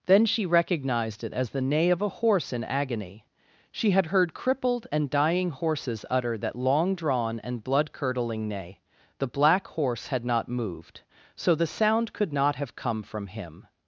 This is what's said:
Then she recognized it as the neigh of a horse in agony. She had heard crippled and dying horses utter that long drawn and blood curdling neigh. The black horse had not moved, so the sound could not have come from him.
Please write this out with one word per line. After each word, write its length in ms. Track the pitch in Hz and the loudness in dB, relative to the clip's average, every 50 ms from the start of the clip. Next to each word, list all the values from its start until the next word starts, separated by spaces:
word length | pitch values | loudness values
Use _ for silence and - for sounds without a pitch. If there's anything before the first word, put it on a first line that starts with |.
| _ | _
Then 200 | - 190 208 226 | 6 6 6 6
she 200 | 214 - - 202 | 2 0 -2 0
recognized 760 | 165 170 170 165 - 180 151 131 135 123 117 113 113 110 - - | 4 4 2 4 2 -2 -2 0 0 0 0 0 -2 -4 -4 -6
it 100 | 104 - | -4 -2
as 180 | 123 131 120 | -2 -2 -2
the 100 | - 139 | -2 -2
neigh 280 | 127 135 147 156 170 175 | 0 2 2 2 4 2
of 120 | 175 170 | 2 2
a 80 | 202 196 | 0 -4
horse 420 | - - - 233 208 175 - - | -4 0 2 2 2 2 0 -2
in 120 | 131 117 117 | -4 -4 -4
agony. 640 | - 123 139 143 127 123 107 101 90 98 110 _ _ _ _ _ _ _ _ _ _ | -2 -2 -2 -2 -2 -2 -4 -4 -8 -12 -18 _ _ _ _ _ _ _ _ _ _
She 200 | - - - 214 | -6 0 2 4
had 160 | 180 190 185 | 4 4 2
heard 260 | 156 175 190 180 165 _ | 4 2 2 2 2 _
crippled 540 | - - 254 262 - - 254 247 240 - - | -4 -2 -2 -2 0 0 0 0 -2 -4 -2
and 180 | - 156 151 131 | 0 0 0 2
dying 420 | - 143 147 160 175 180 185 175 | 2 2 2 2 2 0 0 -2
horses 540 | 139 - 170 165 156 - - 131 117 107 - - | -2 -2 -2 -2 -2 -2 -2 -4 -4 -4 -4 -2
utter 280 | 131 127 120 120 117 | -2 0 0 0 -4
that 180 | 104 110 110 - | -2 -4 -6 -4
long 400 | 120 127 127 135 151 170 190 196 | 0 0 2 2 2 2 0 -2
drawn 440 | - 170 151 131 123 117 113 113 113 | -2 0 0 0 0 0 -2 -4 -4
and 240 | - 120 127 117 - | -4 -6 -6 -4 -2
blood 280 | 127 135 139 151 151 | 0 0 0 0 0
curdling 560 | - - 143 131 123 127 120 117 113 110 110 | -4 -4 -4 -2 0 0 -2 -2 -2 -2 -2
neigh. 320 | 107 104 98 90 87 98 _ _ _ _ _ _ _ _ _ | -2 -4 -4 -6 -8 -14 _ _ _ _ _ _ _ _ _
The 80 | 139 | -6
black 400 | 123 - 139 143 151 175 196 - | -4 0 4 4 4 4 4 0
horse 400 | - - - 147 127 120 - - | -6 -4 -2 0 0 0 -4 -4
had 180 | - 139 123 117 | -4 -4 -2 0
not 240 | 120 120 117 - - | 0 0 0 0 -2
moved, 520 | 123 123 117 98 85 80 85 - _ - _ _ _ _ - _ _ | -2 -2 -2 -2 -4 -8 -12 -16 _ -20 _ _ _ _ -20 _ _
so 180 | - - 185 165 | -2 2 2 2
the 140 | 147 170 | 2 0
sound 460 | 156 - - 220 214 220 226 233 214 - | -2 0 0 0 2 2 0 0 -4 -2
could 200 | - 214 165 143 | -4 -4 -2 0
not 220 | 139 139 143 139 | 0 2 2 0
have 200 | 127 143 - _ | -2 -6 -8 _
come 280 | - - 127 110 110 101 | -4 -4 -2 -2 -2 -6
from 240 | - - 107 101 | -6 -6 -6 -6
him. 400 | 95 107 110 92 82 78 90 - _ _ _ _ | -6 -8 -8 -10 -10 -12 -16 -20 _ _ _ _